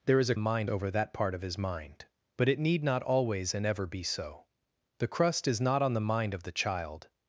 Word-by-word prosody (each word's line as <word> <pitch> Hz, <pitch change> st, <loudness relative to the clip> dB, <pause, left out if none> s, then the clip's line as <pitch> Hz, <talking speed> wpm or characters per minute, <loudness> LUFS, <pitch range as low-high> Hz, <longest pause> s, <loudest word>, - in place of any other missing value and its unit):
There 135 Hz, -1 st, +6 dB
is 130 Hz, -1 st, +3 dB
a 125 Hz, -, +3 dB
mind 110 Hz, 0 st, 0 dB
over 100 Hz, -1 st, -2 dB
that 110 Hz, +1 st, -1 dB
part 95 Hz, -4 st, -1 dB
of 90 Hz, -, -9 dB
his 90 Hz, -2 st, -5 dB
mind; 90 Hz, -7 st, -6 dB, 0.3 s
but 125 Hz, -, +3 dB
it 135 Hz, +2 st, +4 dB
need 160 Hz, +1 st, +2 dB
not 130 Hz, -3 st, +1 dB
always 110 Hz, -8 st, +1 dB
and 100 Hz, 0 st, -2 dB
ever 105 Hz, -2 st, 0 dB
be 95 Hz, +1 st, -9 dB
so; 85 Hz, -, -4 dB, 0.5 s
the 120 Hz, -, 0 dB
crust 170 Hz, +2 st, +2 dB
is 125 Hz, -5 st, +2 dB
not 130 Hz, +2 st, +2 dB
on 135 Hz, -3 st, +2 dB
the 110 Hz, -, +1 dB
mind 110 Hz, -1 st, 0 dB
of 95 Hz, -3 st, -7 dB
the 90 Hz, -, -9 dB
child. 85 Hz, -4 st, -3 dB
110 Hz, 240 wpm, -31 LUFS, 95-130 Hz, 0.5 s, There